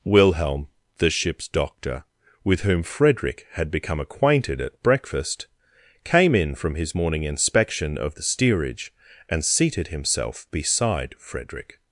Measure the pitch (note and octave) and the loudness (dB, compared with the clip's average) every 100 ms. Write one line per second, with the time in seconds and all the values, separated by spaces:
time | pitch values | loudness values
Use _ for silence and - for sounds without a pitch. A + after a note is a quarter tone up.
0 | F#2+ G2+ G2 E2 D#2 C#2 D2 _ _ - | 8 8 8 4 -2 -4 -8 _ _ 0
1 | E2 - E2+ D#2 - D#2+ C#2+ _ C2+ B1+ | 0 2 -4 -6 -6 -4 -4 _ -8 -8
2 | _ _ _ _ F#2+ F2+ G2+ F2 E2 - | _ _ _ _ 0 2 2 0 -2 2
3 | D3 B2 C2 - - - D#2 D#2 - D2+ | 2 2 -4 -8 -12 -6 -4 -4 -4 -6
4 | C#2+ - C#3 D3 - C2+ B1+ _ A#2 - | -6 0 2 2 0 -6 -8 _ 2 2
5 | - C#2 - - - _ _ _ _ _ | 0 -6 -6 -10 -12 _ _ _ _ _
6 | - E3+ F3+ A2+ D2+ C#2 E2 D#2 E2 F2 | 2 4 6 4 2 -2 -4 -4 -4 -2
7 | E2+ D#2 D2+ D2 - A2+ A2 - D2+ D2 | 0 -2 -4 -2 0 2 0 -2 -4 -4
8 | C#2 - - - B2+ F#2+ C#2 A#1 - _ | -6 -6 -6 0 2 2 -2 -6 -14 _
9 | _ - - E2 D2+ - E3 - E2 D#2 | _ -20 -4 -2 0 0 0 0 -6 -6
10 | C#2 - A#1 - - E2 - - A#2 E2 | -4 -4 -4 -8 -8 -6 -2 0 0 -2
11 | B1+ - - C2 A#1+ C2+ - _ _ | -6 -12 -12 -12 -10 -14 -16 _ _